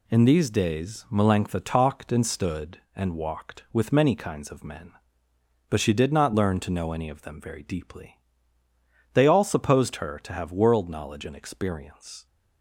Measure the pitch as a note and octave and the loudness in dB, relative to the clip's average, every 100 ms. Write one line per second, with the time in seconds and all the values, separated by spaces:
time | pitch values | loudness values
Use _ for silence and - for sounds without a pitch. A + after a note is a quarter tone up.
0 | _ A#2 A#2+ E3+ C#3 G#2 F2+ D#2+ F2 - | _ 4 6 4 2 -2 -2 -4 -8 -14
1 | - G#2 G#2+ G#2+ G#2 F#2+ - B2+ C3 - | -4 2 4 4 2 -6 0 2 2 0
2 | - A#2+ A#2 - F#2 D#2 D#2+ F#2 _ - | -2 -2 0 -2 -4 -4 -10 -16 _ -6
3 | F#2+ E2 D#2 D#2 - - _ A2+ G#2+ C#3+ | -6 -4 -6 -8 -14 -20 _ -4 0 2
4 | D3+ A2 F2+ D2+ D2 - C#2 D2 F2 _ | 2 0 -6 -10 -14 -14 -14 -16 -18 _
5 | _ _ _ _ _ _ _ G#2+ - G#2+ | _ _ _ _ _ _ _ 0 2 2
6 | C3 D#3 D3 G#2+ G2+ F#2 - F2+ D#2+ D#2+ | 2 2 2 2 2 0 -2 -4 -4 -6
7 | D#2+ D2 - D2+ D#2 C#2+ D2 F2 - F2+ | -10 -12 -16 -16 -16 -16 -10 -10 -10 -20
8 | F#2+ _ _ _ _ _ _ _ _ _ | -20 _ _ _ _ _ _ _ _ _
9 | _ C3+ C#3 F#3 G#3 C3+ - C3+ B2 - | _ 4 6 4 2 -2 4 2 2 -4
10 | D2+ D2 - F2+ D#2+ F2 A2+ A#2 F2 D#2 | -10 -10 -12 -10 -8 2 4 4 -2 -10
11 | C#2+ C#2+ - C#2+ - - F#2+ D#2+ C#2 - | -12 -12 -14 -14 -18 -6 -6 -6 -14 -20
12 | - - _ _ _ _ | -20 -20 _ _ _ _